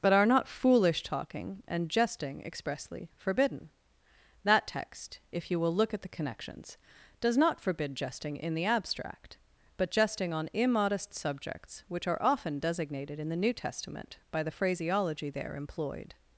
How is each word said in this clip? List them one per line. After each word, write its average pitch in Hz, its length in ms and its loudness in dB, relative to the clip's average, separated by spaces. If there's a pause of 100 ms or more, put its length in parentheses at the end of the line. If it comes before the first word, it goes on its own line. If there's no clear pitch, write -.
"But 190 120 6
are 202 120 8
not 247 220 4
foolish 220 560 4
talking 147 640 -6
and 170 220 -2
jesting 156 520 0
expressly - 720 -10
forbidden?" 196 540 0 (720)
"That 208 220 6
text, - 540 -10 (120)
if - 200 -4
you 175 80 2
will 170 160 2
look 220 180 2
at 208 80 -6
the - 80 -12
connections, - 720 -8 (400)
does 233 180 2
not 233 240 4
forbid 156 320 -2
jesting 143 420 -6
in 160 200 -4
the 165 100 -2
abstract; - 720 -4 (400)
but 180 140 2
jesting 202 420 2
on 160 200 -2
immodest 208 600 2
subjects - 760 -6
which 175 180 -4
are - 160 0
often 175 380 2
designated 147 580 -2
in 156 100 -4
the 165 60 -2
New 202 180 2
Testament - 680 -8 (120)
by 156 140 -2
the 156 80 -4
phraseology 170 760 0
there - 260 -6
employed. 147 580 -6 (220)